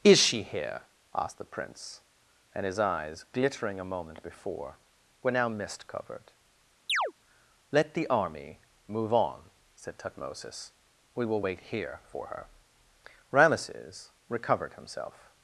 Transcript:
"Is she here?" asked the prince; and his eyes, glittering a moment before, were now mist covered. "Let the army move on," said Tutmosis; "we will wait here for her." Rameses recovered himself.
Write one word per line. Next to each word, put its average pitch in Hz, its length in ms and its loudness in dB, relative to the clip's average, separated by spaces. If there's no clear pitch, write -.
"Is 196 160 12
she - 220 2
here?" 73 460 -6
asked - 240 -4
the - 140 -14
prince; - 480 -10
and 98 100 -2
his 95 140 -2
eyes, 80 440 0
glittering 120 480 0
a 92 100 -8
moment 80 320 -8
before, 80 560 -10
were 127 80 2
now 123 160 2
mist 104 400 -6
covered. - 420 -12
"Let 156 240 4
the 165 140 -2
army 80 500 -2
move 110 240 -2
on," 78 380 2
said - 200 -12
Tutmosis; - 760 -10
"we 123 100 -2
will 107 200 0
wait 92 180 -2
here 82 400 -6
for - 180 -10
her." - 200 -10
Rameses 113 840 4
recovered 101 460 0
himself. - 540 -12